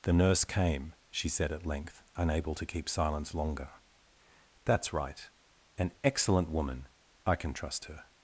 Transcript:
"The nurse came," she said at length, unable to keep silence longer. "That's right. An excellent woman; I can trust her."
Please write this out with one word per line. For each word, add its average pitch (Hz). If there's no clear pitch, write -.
"The 90
nurse 92
came," 78
she -
said -
at 82
length, 76
unable 80
to 82
keep -
silence 76
longer. 76
"That's -
right. 71
An 90
excellent 92
woman; 67
I 90
can 76
trust -
her." 78